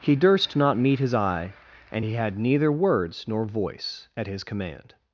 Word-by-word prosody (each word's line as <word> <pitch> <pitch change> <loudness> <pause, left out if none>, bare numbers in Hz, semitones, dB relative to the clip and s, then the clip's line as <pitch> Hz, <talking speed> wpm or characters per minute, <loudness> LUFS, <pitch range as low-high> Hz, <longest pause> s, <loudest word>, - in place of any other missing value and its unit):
He 145 - +4
durst 195 +5 +5
not 140 -2 +4
meet 135 +3 +3
his 130 -2 -1
eye, 95 -5 -1 0.4
and 110 +1 -3
he 110 0 -4
had 110 -4 -3
neither 145 +7 +3
words 145 - 0
nor 110 0 -2
voice 105 -3 -6
at 110 -3 -6
his 100 0 -7
command. 95 -9 -9
115 Hz, 185 wpm, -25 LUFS, 100-140 Hz, 0.4 s, durst